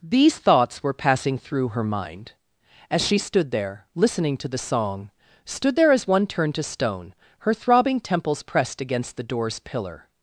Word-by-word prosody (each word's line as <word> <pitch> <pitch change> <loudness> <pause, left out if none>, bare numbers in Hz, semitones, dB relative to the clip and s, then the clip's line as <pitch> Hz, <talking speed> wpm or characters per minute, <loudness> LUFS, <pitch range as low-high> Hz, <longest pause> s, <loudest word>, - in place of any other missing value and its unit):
These 270 - +5
thoughts 120 - +4
were 140 -2 -2
passing 135 0 +1
through 130 -1 -3
her 115 +1 -4
mind 100 -2 -6 0.6
as 170 - +2
she 205 -1 +3
stood 185 - 0
there, 100 -2 -5
listening 170 - +1
to 145 - -7
the 130 -1 -6
song; 105 -5 -3 0.3
stood 275 -1 -1
there 320 +1 +6
as 265 -2 +4
one 195 +1 +3
turned 155 -5 -2
to 155 - -3
stone, 95 - -5 0.2
her 220 - 0
throbbing 245 +3 +4
temples 170 - -3
pressed 130 - -1
against 125 -2 -4
the 125 - -7
door's 115 -1 -4
pillar. 100 - -9
135 Hz, 175 wpm, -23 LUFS, 115-190 Hz, 0.6 s, there